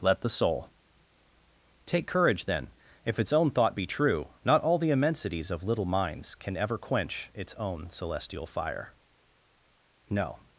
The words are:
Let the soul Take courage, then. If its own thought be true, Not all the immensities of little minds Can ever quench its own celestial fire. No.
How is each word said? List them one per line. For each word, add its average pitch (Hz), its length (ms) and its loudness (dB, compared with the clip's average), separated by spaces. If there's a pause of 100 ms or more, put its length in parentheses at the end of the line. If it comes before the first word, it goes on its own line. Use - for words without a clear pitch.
Let 92 200 4
the 120 80 -2
soul 80 400 0 (1160)
Take 175 220 -2
courage, 156 380 2
then. 76 240 -2 (360)
If 113 140 0
its 113 140 2
own 156 180 6
thought 113 260 2
be 95 100 -2
true, 98 440 0 (140)
Not 139 180 4
all 170 160 2
the 160 120 0
immensities 131 600 0
of 85 120 -4
little 107 220 0
minds 90 500 -2
Can 95 220 -6
ever 107 200 -2
quench - 560 -4
its 98 220 -10
own 87 340 -6
celestial 82 560 -6
fire. 80 480 -6 (1160)
No. 95 300 -4 (200)